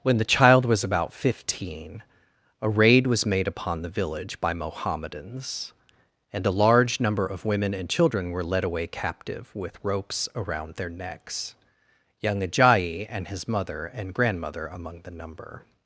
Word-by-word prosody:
When 130 -2 +3
the 110 - 0
child 130 +2 +8
was 115 -4 +2
about - - -1
fifteen, - - -4 0.6
a - - -3
raid 110 +4 +7
was 120 -5 +2
made 95 -3 0
upon 85 -1 -5
the 85 - -7
village - - -6
by - - +1
Mohammedans, 130 +1 -7 0.6
and - - -5
a 100 -1 0
large 120 +4 +5
number 105 -5 0
of 95 +1 -10
women 100 -2 -1
and 95 -2 -7
children 110 - +1
were 90 +1 -4
led 95 +2 -1
away 85 0 -3
captive - - -8
with - - -9
ropes 100 0 -2
around 80 +1 -7
their 90 - -5
necks, 90 +1 -8 0.7
young 105 -2 -2
Ajayi 95 -2 +4
and 100 -6 -7
his 95 -3 -8
mother 100 -5 -4
and 100 -7 -10
grandmother 105 -8 -1
among 85 -1 -12
the 90 - -15
number. 80 -1 -15
100 Hz, 160 wpm, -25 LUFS, 90-115 Hz, 0.7 s, child